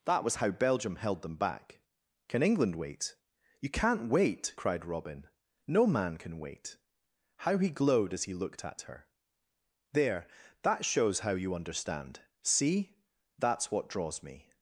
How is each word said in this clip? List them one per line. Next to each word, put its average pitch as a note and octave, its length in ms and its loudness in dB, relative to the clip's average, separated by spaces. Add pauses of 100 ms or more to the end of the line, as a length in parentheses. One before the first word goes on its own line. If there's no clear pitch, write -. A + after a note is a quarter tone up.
That F3 180 2
was A#2 120 2
how G#2 160 2
Belgium A#2+ 440 2
held G2+ 260 -2
them D#2+ 140 -8
back. D#2+ 460 -4 (460)
Can A#2+ 160 2
England D#3+ 320 4
wait?" D2 400 -6 (460)
"You C3+ 80 -4
can't A3 400 0
wait!" D#3 460 2
cried E2+ 300 -2
Robin. D#2 440 -6 (380)
"No G3+ 180 4
man F#2+ 320 2
can E2 240 -10
wait." - 380 -12 (600)
How F#3+ 200 0
he F#3+ 120 2
glowed B2+ 440 4
as F2+ 120 -4
he G2 80 -8
looked F2+ 300 -6
at - 180 -8
her! - 260 -16 (840)
"There. A#2+ 340 2 (340)
That - 240 0
shows A2 340 2
how A2 120 -2
you F#2 240 -2
understand. D#2+ 680 -8 (200)
See! F3+ 560 0 (400)
That's - 340 0
what G#2 180 -2
draws E2 320 -4
me. C#2+ 280 -16 (120)